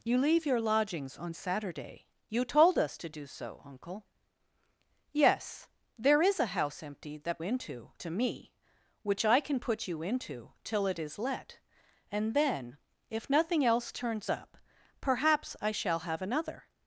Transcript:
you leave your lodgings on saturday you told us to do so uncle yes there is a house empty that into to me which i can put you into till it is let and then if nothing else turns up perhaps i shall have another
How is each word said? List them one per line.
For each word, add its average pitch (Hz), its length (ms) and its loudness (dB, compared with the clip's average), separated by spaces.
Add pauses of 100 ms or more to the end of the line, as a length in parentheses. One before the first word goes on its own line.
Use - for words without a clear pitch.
you 233 140 2
leave 311 300 4
your 247 140 2
lodgings 208 580 0
on 165 160 -4
saturday 185 720 -6 (200)
you 233 160 0
told 302 360 6
us 156 180 0
to 165 120 -8
do 147 180 -10
so 104 360 -10
uncle 175 440 -12 (1040)
yes 247 540 2 (280)
there 294 280 4
is 381 160 2
a 190 180 0
house 147 240 0
empty 147 380 -10
that 165 240 -4
into 165 540 -6
to 165 180 -6
me 208 380 -4 (500)
which 202 220 0
i 226 160 6
can 180 180 -2
put - 300 -4
you 160 140 -4
into 165 500 -6 (100)
till 202 240 0
it 180 120 -2
is 151 200 -6
let - 400 -6 (540)
and 214 200 0
then 165 440 0 (320)
if - 200 -6
nothing 311 360 4
else 233 260 2
turns 220 400 -4
up - 300 -4 (420)
perhaps 277 640 0
i 214 80 0
shall 170 300 -2
have 165 200 -4
another 240 460 -4 (200)